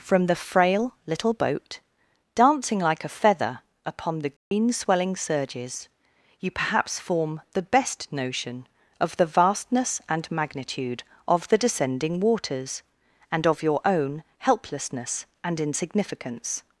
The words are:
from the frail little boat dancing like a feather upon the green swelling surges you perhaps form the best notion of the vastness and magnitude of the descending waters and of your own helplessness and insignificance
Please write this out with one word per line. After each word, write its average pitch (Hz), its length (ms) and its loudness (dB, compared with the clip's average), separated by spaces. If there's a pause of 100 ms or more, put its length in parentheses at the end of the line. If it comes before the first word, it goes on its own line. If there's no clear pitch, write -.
from 180 240 4
the 175 100 2
frail 190 600 2 (100)
little 190 280 -2
boat - 460 -4 (540)
dancing 247 460 4
like 160 260 0
a 147 100 -10
feather 139 460 2 (240)
upon 160 340 -4
the 143 120 -4
green 220 420 0
swelling 185 420 0
surges 131 720 -6 (500)
you 185 100 -4
perhaps - 500 -2
form 160 420 -4 (120)
the 190 80 -2
best - 500 -2
notion 127 560 -6 (320)
of 165 180 -2
the 175 100 4
vastness 202 840 2
and 160 220 -2
magnitude 139 720 -6 (240)
of 170 220 2
the 220 80 6
descending 156 600 0
waters 180 640 -2 (500)
and 160 140 0
of 160 180 4
your 151 220 2
own 156 380 0 (160)
helplessness - 880 -2 (160)
and 170 160 -4
insignificance 151 1040 -4 (180)